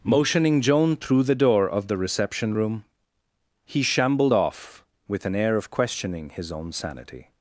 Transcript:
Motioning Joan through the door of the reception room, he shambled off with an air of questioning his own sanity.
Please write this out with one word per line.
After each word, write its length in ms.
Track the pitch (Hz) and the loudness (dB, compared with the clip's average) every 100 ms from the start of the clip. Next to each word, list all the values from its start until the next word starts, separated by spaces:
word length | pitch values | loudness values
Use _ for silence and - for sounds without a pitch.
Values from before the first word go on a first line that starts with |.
Motioning 580 | 139 139 147 175 160 147 | 4 2 4 2 2 2
Joan 340 | 123 147 160 | 4 4 2
through 260 | 151 - 131 | 0 2 2
the 140 | 131 | 2
door 340 | 131 135 104 98 | 4 4 4 2
of 180 | 101 101 | -2 -4
the 100 | 98 | -4
reception 580 | 92 - 101 - 110 | -2 -2 -4 -4 -4
room, 320 | 107 107 110 - _ _ _ _ _ _ _ | -2 -2 -4 -12 _ _ _ _ _ _ _
he 180 | _ 143 | _ -2
shambled 500 | 131 - 131 139 139 | 0 2 2 2 4
off 540 | 110 80 - - - _ _ - | 4 2 -4 -20 -20 _ _ -8
with 160 | 101 | -6
an 100 | 98 | -4
air 220 | 98 110 110 | -2 0 -2
of 140 | - | -2
questioning 580 | - 123 - 95 85 76 | -4 -2 -2 -6 -8 -10
his 240 | - 82 | -10 -10
own 180 | 80 82 | -8 -8
sanity. 580 | - 82 65 62 64 - _ | -8 -8 -10 -16 -18 -20 _